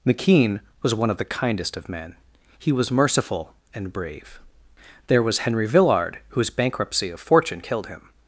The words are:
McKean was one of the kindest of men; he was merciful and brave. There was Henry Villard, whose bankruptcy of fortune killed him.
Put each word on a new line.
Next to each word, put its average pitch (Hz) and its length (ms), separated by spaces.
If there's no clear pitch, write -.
McKean 123 560
was 117 140
one 110 140
of 98 80
the 104 80
kindest 107 520
of - 120
men; 82 260
he - 140
was 127 200
merciful 127 600
and 95 200
brave. 80 460
There 123 140
was 113 180
Henry 113 280
Villard, 113 520
whose - 200
bankruptcy 113 600
of 85 100
fortune 160 420
killed 107 300
him. - 220